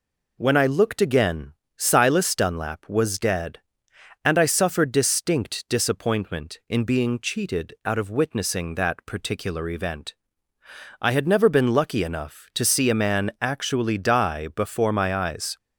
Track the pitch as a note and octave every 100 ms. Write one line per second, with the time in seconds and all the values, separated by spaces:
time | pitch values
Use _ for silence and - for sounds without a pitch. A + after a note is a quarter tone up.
0 | _ _ _ _ B2+ C#3+ C3+ C#3+ A3 -
1 | F#3 B2+ G2 D#2+ C#2+ _ _ _ - C#3
2 | B2 D#3+ F3+ - F#2 E2 D#2 D#2 - G#2+
3 | A2 F#2+ A2 F2+ E2 - _ _ _ _
4 | - - D3+ D#3 D#3+ - F#3 F3 D3 C#3
5 | B2+ - - D#3+ G2 - - A#2+ - G#2+
6 | A#2 A2 F#2+ E2+ D#2 - _ A#2 A#2 B2+
7 | A#2+ A#2+ - A3 G#3 F2 D#2+ - A2 A2
8 | G2+ A2+ D#3 - F#2 F#2+ E2+ E2 F2+ E2
9 | - G2+ - G#2 G2 D#2+ E2 E2+ F2 D#2
10 | - _ _ _ _ _ - - - -
11 | A#2+ C3+ D3 G3+ A3 C#3+ B2+ A#2+ D#3+ B2
12 | E2 E2 D2+ - - - A#2+ - C3 A2
13 | G#2 G2+ G2+ - B2 C#3 - C3 A2+ G#2
14 | F#2+ B2 F#2+ D2+ D#2 F2+ G2+ - A2 G#2
15 | F#2+ F#2+ F2+ D2+ - - _